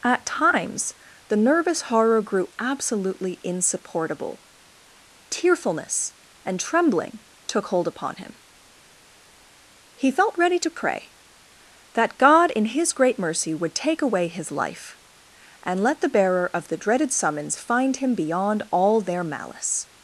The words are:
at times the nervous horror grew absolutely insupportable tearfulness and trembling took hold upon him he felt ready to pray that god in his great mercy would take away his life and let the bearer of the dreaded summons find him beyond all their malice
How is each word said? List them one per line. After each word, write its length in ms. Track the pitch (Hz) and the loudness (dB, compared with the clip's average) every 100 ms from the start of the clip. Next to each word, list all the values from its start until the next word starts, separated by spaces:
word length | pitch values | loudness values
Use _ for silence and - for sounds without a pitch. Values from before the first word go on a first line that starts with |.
at 220 | 247 247 | 2 0
times 680 | - - 320 262 170 - - - - - - | -2 2 2 2 -2 -6 -8 -10 -20 -20 -2
the 100 | 208 | 2
nervous 460 | 226 330 339 320 | 4 4 2 -2
horror 380 | - 226 226 226 | 0 2 4 2
grew 280 | 214 190 175 - | 0 -2 -2 -6
absolutely 800 | 240 269 - 214 190 190 190 175 | -6 -4 -2 -2 -2 -4 -6 -6
insupportable 1000 | 185 180 180 180 - 170 160 156 - - - - - - - - - - - | -6 -2 -2 -4 -6 -4 -4 -4 -8 -10 -20 -20 -20 -20 -20 -20 -20 -20 -12
tearfulness 880 | - 349 339 - 139 - - - - - - | -2 2 2 0 -4 -4 -4 -4 -10 -20 -12
and 160 | - 185 | -6 -6
trembling 600 | - 330 339 175 - - - - - | 0 2 4 2 -4 -14 -20 -16 -4
took 200 | 220 - | -4 0
hold 200 | 180 165 | 0 0
upon 280 | - 139 | -6 -10
him 240 | - - - - - - - - - - - - - - - - - - | -10 -16 -18 -20 -20 -20 -20 -20 -20 -20 -20 -20 -20 -20 -20 -20 -20 -20
he 160 | - 269 | -2 0
felt 260 | 269 415 - | 4 2 4
ready 200 | 349 349 | 2 2
to 100 | 330 | -2
pray 440 | - 156 - - - - - - - - - - | -2 -4 -4 -10 -20 -20 -20 -20 -20 -20 -20 -6
that 240 | - 226 - | 0 0 4
god 340 | 269 320 349 | 6 6 4
in 160 | 220 214 | 2 0
his 280 | 262 330 | 0 -2
great 260 | - 254 - | 2 2 2
mercy 340 | 170 165 - | -2 -2 -4
would 220 | 156 165 - | -2 -4 -2
take 260 | 285 320 | -2 0
away 260 | 277 196 170 | 0 0 -2
his 240 | 175 156 | -4 -8
life 440 | 143 85 - - - - - - - - - | -4 -6 -8 -18 -20 -20 -20 -20 -20 -20 -10
and 200 | - 185 | -4 0
let 160 | 226 277 | 0 0
the 80 | - | 2
bearer 420 | 214 190 185 180 | 4 4 2 0
of 140 | 175 - | -4 -4
the 100 | 165 | -4
dreaded 340 | 202 247 156 | 0 0 0
summons 460 | - 160 151 151 - | 0 -2 -2 -6 -10
find 400 | - 240 269 262 | -2 0 0 0
him 160 | 269 | -2
beyond 500 | 226 156 170 202 214 - | 0 0 0 0 -2 -2
all 300 | 180 196 220 | 2 4 4
their 220 | 185 180 | 0 -4
malice 640 | 170 143 60 - - - - - | -4 -6 -10 -8 -6 -6 -8 -18